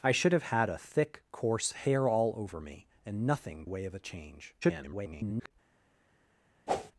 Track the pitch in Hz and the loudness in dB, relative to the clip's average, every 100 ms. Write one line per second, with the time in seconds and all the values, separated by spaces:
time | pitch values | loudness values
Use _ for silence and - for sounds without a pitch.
0 | 131 127 180 170 - 117 110 82 - - | 4 4 4 4 4 2 2 0 -2 0
1 | 151 - _ - 117 113 - - 143 135 | 0 -4 _ -2 0 2 0 0 2 4
2 | 131 110 113 110 101 80 76 71 - _ | 4 4 2 0 -6 -8 -10 -14 -20 _
3 | - 104 123 147 - 78 80 95 95 95 | -8 -2 0 0 -2 -12 -8 -6 -6 -8
4 | - 90 76 73 - _ 170 165 143 101 | -12 -14 -14 -16 -20 _ 0 0 -8 -8
5 | 101 82 104 110 - _ _ _ _ _ | -8 -6 -4 -4 -6 _ _ _ _ _
6 | _ _ _ _ _ _ - - - | _ _ _ _ _ _ -2 -2 -2